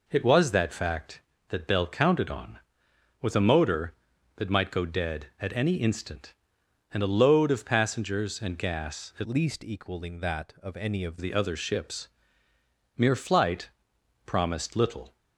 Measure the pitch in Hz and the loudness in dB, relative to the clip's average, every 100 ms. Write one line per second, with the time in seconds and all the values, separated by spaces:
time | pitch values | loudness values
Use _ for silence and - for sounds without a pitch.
0 | _ 143 117 160 147 101 85 - 87 82 | _ 2 6 6 6 2 0 -2 -4 -4
1 | - - _ _ _ 90 82 95 87 - | -8 -20 _ _ _ -8 0 0 0 2
2 | 151 - 85 69 - - _ _ _ _ | 2 2 -2 -6 -10 -18 _ _ _ _
3 | _ _ 113 107 101 156 143 80 85 _ | _ _ 0 4 6 6 4 0 -4 _
4 | _ _ _ - 92 98 95 95 87 92 | _ _ _ -8 0 0 2 -2 -2 -2
5 | 82 78 - _ 98 120 147 175 113 107 | -4 -6 -10 _ -6 -2 -2 0 0 -2
6 | - - - _ _ _ _ _ _ 107 | -8 -14 -16 _ _ _ _ _ _ -4
7 | 101 101 131 156 151 127 - 117 110 - | 0 4 6 6 4 0 0 2 2 -2
8 | 98 98 104 - 101 85 95 80 78 - | -4 -4 -4 -6 -6 -4 -4 -4 -6 -10
9 | - - 107 131 160 - 104 101 - 90 | -16 -10 -4 -2 -2 -4 -10 -12 -8 -10
10 | 85 85 87 80 78 _ 98 90 107 101 | -8 -6 -4 -4 -8 _ -12 -6 -4 -2
11 | 87 85 95 101 92 80 - 101 82 - | -4 -6 -4 -2 -2 -4 -4 -4 -4 -12
12 | - _ _ _ _ _ _ _ _ - | -14 _ _ _ _ _ _ _ _ 2
13 | 123 123 - 185 92 90 - _ _ _ | 2 2 2 2 4 -2 -8 _ _ _
14 | _ _ - 98 85 82 - 110 117 - | _ _ -2 0 0 -2 -4 -2 -2 -2
15 | - _ _ | -16 _ _